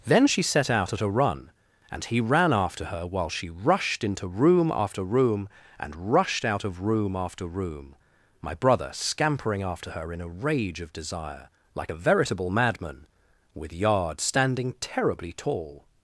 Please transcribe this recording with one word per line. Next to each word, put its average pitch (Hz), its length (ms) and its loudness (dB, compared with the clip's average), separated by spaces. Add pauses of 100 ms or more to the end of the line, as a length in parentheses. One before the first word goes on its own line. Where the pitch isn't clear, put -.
Then 190 200 8
she 262 160 2
set 151 280 2
out 107 240 2
at 107 80 -4
a 104 80 0
run 98 420 0 (400)
and - 140 -10
he 120 160 0
ran 147 320 4
after 95 320 0
her 87 200 -6
while 90 240 -2
she - 200 -8
rushed 107 540 0
into 101 240 -2
room 160 460 4
after 101 300 -2
room 104 460 2 (280)
and 80 360 -6
rushed 180 320 2
out 104 180 0
of 90 180 -4
room 104 340 2
after 92 300 -4
room, 82 500 -6 (460)
my 73 120 -6
brother 101 400 4
scampering 139 680 0
after 90 300 -6
her 82 240 -8
in 85 80 -8
a 87 80 -8
rage 98 520 -2
of 82 120 -10
desire 76 560 -10 (260)
like 73 180 -6
a 82 60 -6
veritable 104 540 2
madman, 95 580 0 (480)
with 78 180 -10
yard 90 480 2
standing 127 600 0
terribly 90 520 -2
tall. 80 520 -6 (180)